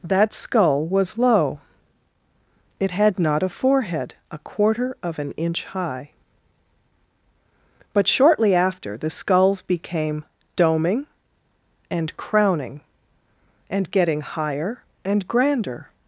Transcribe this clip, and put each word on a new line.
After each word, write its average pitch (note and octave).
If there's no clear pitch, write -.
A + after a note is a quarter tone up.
That G3
skull D#3+
was F#3
low. G3+
It F#3+
had G3
not D#3
a F#3
forehead G#3
a D3+
quarter A3
of E3+
an D3
inch E3+
high. C#3+
But G3
shortly A3+
after, F3
the D#3
skulls F#3+
became D#3
doming E3+
and E3
crowning, E3
and G3
getting E3
higher D3+
and G3
grander. A#3+